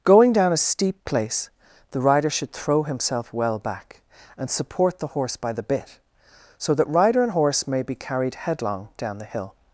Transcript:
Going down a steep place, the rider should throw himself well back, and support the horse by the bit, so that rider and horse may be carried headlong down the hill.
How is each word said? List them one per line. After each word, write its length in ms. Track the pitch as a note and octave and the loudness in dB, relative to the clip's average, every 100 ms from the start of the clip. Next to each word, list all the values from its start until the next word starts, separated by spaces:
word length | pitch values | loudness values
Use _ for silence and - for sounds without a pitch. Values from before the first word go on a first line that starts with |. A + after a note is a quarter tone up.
Going 300 | - G#3 B3 | 8 8 8
down 180 | A3 F#3 | 4 2
a 60 | D#3+ | 2
steep 480 | - - F#3+ - | -2 -2 -2 -4
place, 460 | - C3 A2 - - _ _ _ _ | -4 -2 -2 -6 -8 _ _ _ _
the 80 | C3+ | 2
rider 300 | C3+ C#3+ D3 | 4 4 2
should 200 | - C#3+ | -4 -6
throw 300 | - - D3 | -6 0 0
himself 500 | D3+ C3+ - B2 A#2+ | 0 -4 -4 -4 -4
well 280 | A2+ A#2 A2 | -2 -2 -2
back, 420 | A2 F#2 - - _ - - | -6 -8 -14 -20 _ -20 -20
and 140 | - B2+ | -10 -6
support 480 | - C#3 - F3+ F3+ | -6 -6 0 0 0
the 100 | D#3 | -6
horse 300 | D3 B2+ - | -4 -4 -4
by 160 | A#2 | -6
the 80 | A2+ | -6
bit, 380 | G#2+ C#3 - - _ _ _ - - _ | -4 -4 -4 -20 _ _ _ -20 -20 _
so 160 | - | -2
that 140 | D3 D#3 | 0 2
rider 340 | D#3+ G#3 B3 | 4 4 2
and 120 | A#3+ | 0
horse 360 | F3 D3 C#3 - | 2 0 0 -4
may 140 | C3 | -4
be 140 | B2+ B2+ | -4 -8
carried 400 | - C3 C3 - | -6 -2 -4 -4
headlong 540 | - D#3 A2 G2 G#2 - | -6 -4 -4 -6 -10 -10
down 220 | A2+ G2+ | -8 -8
the 80 | G#2+ | -8
hill. 300 | A2+ G2 _ _ | -8 -8 _ _